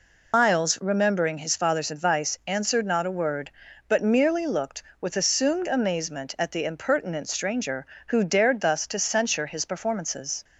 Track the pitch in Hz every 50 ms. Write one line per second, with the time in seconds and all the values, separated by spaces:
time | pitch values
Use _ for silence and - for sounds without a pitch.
0 | _ _ _ _ _ _ - 233 240 220 185 160 165 160 - - 190 190 202 202
1 | 202 208 202 180 165 160 160 147 156 160 - - 180 165 160 160 151 - 156 147
2 | 165 180 160 151 151 - - - _ - 190 208 208 208 247 233 220 196 175 170
3 | 170 185 190 175 165 151 147 143 143 - _ - - - - - _ _ 220 -
4 | 202 214 226 254 277 320 330 339 339 311 208 151 139 - - - - - - _
5 | - 180 - 196 185 - - - 262 277 320 370 370 - 269 262 220 190 175 165
6 | 160 165 147 143 135 135 - - 170 165 - 170 135 156 165 - - - 277 302
7 | - 185 165 151 - - - - - 190 233 247 - 143 131 131 - - - -
8 | - - 240 233 202 165 196 196 214 247 269 208 196 160 156 156 - - - 202
9 | - - - 220 226 233 - - 151 147 - 156 - - 185 - - 220 226 202
10 | 165 - - - 135 143 - - - _ _